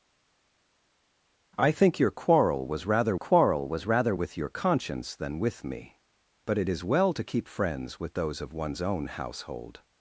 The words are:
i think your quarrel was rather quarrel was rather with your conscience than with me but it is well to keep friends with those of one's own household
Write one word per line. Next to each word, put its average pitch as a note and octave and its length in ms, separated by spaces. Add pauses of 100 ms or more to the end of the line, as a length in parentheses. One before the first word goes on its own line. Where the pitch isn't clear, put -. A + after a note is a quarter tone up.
(1600)
i C#3 140
think F3 300
your A2+ 100
quarrel F2+ 560
was D2+ 200
rather G#2+ 300
quarrel F2 540
was E2 180
rather A2+ 280
with F2 220
your D2 140
conscience E2+ 640
than D2 240
with A2+ 240
me B1 360 (440)
but G#2+ 140
it F#2 100
is F2 160
well E3 300
to A2+ 100
keep - 240
friends C#2 500
with E2+ 140
those D#2 300
of C#2+ 100
one's D#2 300
own F2+ 240
household B1 760 (180)